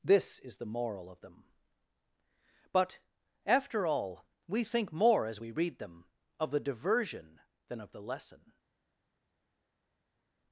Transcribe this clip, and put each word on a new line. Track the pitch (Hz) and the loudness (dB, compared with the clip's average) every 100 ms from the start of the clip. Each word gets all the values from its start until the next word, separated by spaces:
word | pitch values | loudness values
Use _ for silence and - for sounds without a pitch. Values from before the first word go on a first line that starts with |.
This | - 101 - - | 6 6 4 -6
is | 127 107 | -10 -8
the | |
moral | 110 117 120 101 90 | -6 -4 -4 -4 -10
of | 90 | -14
them. | 98 78 - _ _ _ _ _ _ _ _ _ _ _ _ | -18 -20 -20 _ _ _ _ _ _ _ _ _ _ _ _
But, | 185 180 - _ _ _ _ | 2 2 -6 _ _ _ _
after | - 262 262 220 | 2 2 2 -2
all, | 175 139 98 90 _ _ - | 2 0 -2 -8 _ _ -2
we | 214 | -2
think | 233 233 202 | 0 0 -2
more | 156 226 190 110 | 4 6 6 2
as | 104 | -4
we | 113 | -6
read | 117 175 127 | -2 -2 -4
them | 98 85 - _ _ _ | -12 -12 -20 _ _ _
of | 156 | 0
the | 143 | 0
diversion | 127 117 151 233 202 107 80 80 _ _ _ | -2 -4 0 0 0 -8 -12 -20 _ _ _
than | 120 | -10
of | 101 | -8
the | - | -10
lesson. | 104 135 - - 113 _ _ _ _ _ _ _ _ _ _ _ _ _ _ _ _ _ _ _ _ | -8 -6 -8 -14 -20 _ _ _ _ _ _ _ _ _ _ _ _ _ _ _ _ _ _ _ _